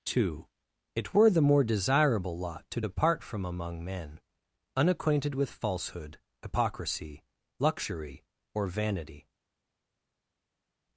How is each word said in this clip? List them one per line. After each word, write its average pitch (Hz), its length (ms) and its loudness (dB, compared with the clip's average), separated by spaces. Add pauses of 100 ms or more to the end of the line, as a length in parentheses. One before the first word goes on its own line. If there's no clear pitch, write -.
Two, 85 420 0 (480)
It - 180 -4
were 220 160 8
the 170 120 4
more 143 220 6
desirable 110 720 2
lot 87 340 -8
to 117 100 -2
depart 151 440 0
from 98 220 -6
among 85 400 -4
men, 85 360 -8 (540)
unacquainted 147 600 2
with 135 160 0
falsehood, 87 680 -4 (240)
hypocrisy, 87 840 -4 (340)
luxury, 87 640 -2 (320)
or 104 120 0
vanity. 92 600 -4 (1700)